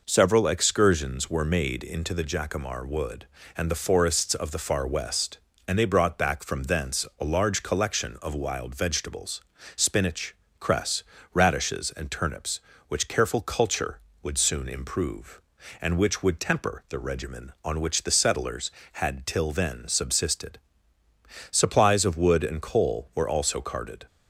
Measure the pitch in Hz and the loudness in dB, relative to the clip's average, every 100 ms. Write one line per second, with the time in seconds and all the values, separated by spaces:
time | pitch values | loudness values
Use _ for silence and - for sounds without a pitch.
0 | - - 92 113 92 80 - - 104 78 | 2 4 6 6 4 2 0 6 6 6
1 | 69 64 - 82 78 87 69 62 65 82 | -2 -6 -4 -2 2 2 0 -4 -6 -6
2 | 82 87 78 87 76 78 65 64 64 76 | -4 -4 -2 -4 -4 -6 -6 -8 -4 -4
3 | 64 58 - - - - 82 82 - 92 | -4 -8 -18 -20 -14 -4 -2 -2 4 6
4 | 85 - - - 76 87 - 71 67 76 | 6 2 -2 -2 -2 -6 -2 0 0 -2
5 | 60 - - - _ _ - 95 113 92 | -2 -4 -4 -8 _ _ -2 2 4 4
6 | 85 - 73 73 - 69 67 85 65 - | 4 2 -2 -2 -4 -6 0 -2 0 -4
7 | - _ 73 80 107 98 - 92 104 - | -6 _ 0 2 2 0 -2 0 0 -2
8 | 58 - 82 76 69 65 62 65 87 78 | -6 -8 -6 -4 -4 -4 -8 -4 -2 -2
9 | - - - - _ _ - - - 107 | -4 -12 -10 -12 _ _ -18 -2 0 2
10 | 92 - - _ _ _ - 78 - - | 0 -4 -10 _ _ _ 0 0 0 -6
11 | - - - 90 90 - - - - - | -8 -20 -4 4 4 4 -4 -4 -8 -8
12 | 73 - 78 50 - - _ - _ - | -10 -4 -4 -4 -8 -10 _ -20 _ -4
13 | - - 113 120 - - 110 - 50 - | -2 2 2 2 -2 0 0 0 -4 -8
14 | - _ 73 73 - 73 64 67 65 - | -20 _ -6 0 0 0 -4 -8 -4 -2
15 | 78 50 - - _ _ - - 85 87 | -2 -4 -14 -20 _ _ -20 -6 -2 2
16 | 101 - 95 85 - 165 - - _ 67 | 2 4 0 2 -2 -2 -2 -8 _ -8
17 | 62 67 64 62 64 - 80 80 80 - | -6 -6 -8 -10 -14 -10 -4 -2 0 -2
18 | - - 120 64 64 62 - - - - | 2 2 4 2 -4 -6 -10 -12 -18 -4
19 | 73 67 65 95 78 76 85 60 - - | -4 -4 -4 -2 0 0 -2 -4 -4 -4
20 | 65 - - - - - _ _ _ _ | 0 0 0 -4 -8 -16 _ _ _ _
21 | _ _ _ - - - - 131 104 101 | _ _ _ -20 -4 0 4 6 6 6
22 | 101 80 87 82 80 78 - 117 73 55 | 2 4 4 4 2 -4 -2 0 2 -2
23 | - - 78 76 73 64 - 62 62 - | -6 -4 0 0 -2 -4 -6 -8 -8 -14
24 | - _ | -20 _